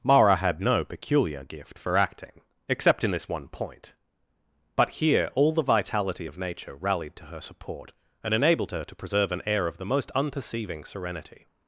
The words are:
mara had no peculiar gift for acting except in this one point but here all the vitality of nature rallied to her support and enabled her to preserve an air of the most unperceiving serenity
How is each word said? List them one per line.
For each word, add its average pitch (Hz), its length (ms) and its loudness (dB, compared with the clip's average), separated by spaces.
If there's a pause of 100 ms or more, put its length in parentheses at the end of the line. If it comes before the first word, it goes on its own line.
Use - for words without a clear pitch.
mara 120 340 8
had 85 220 0
no 98 240 2
peculiar 82 600 0
gift 73 340 -14
for 90 180 -2
acting - 460 0 (260)
except - 360 2
in 104 80 0
this 87 180 -4
one 76 180 -4
point - 460 -12 (800)
but 120 140 4
here 123 460 2
all 147 160 4
the 160 100 2
vitality 104 640 0
of 78 140 -8
nature 90 380 -8
rallied 85 420 -2
to - 80 -16
her 78 160 -12
support - 500 -12 (320)
and 110 100 -2
enabled 120 380 2
her 82 140 -4
to - 100 -16
preserve 98 360 0
an 90 140 -4
air 104 220 0
of 82 100 -6
the 95 80 -10
most 127 300 -4
unperceiving 117 720 -4
serenity 87 600 -10 (200)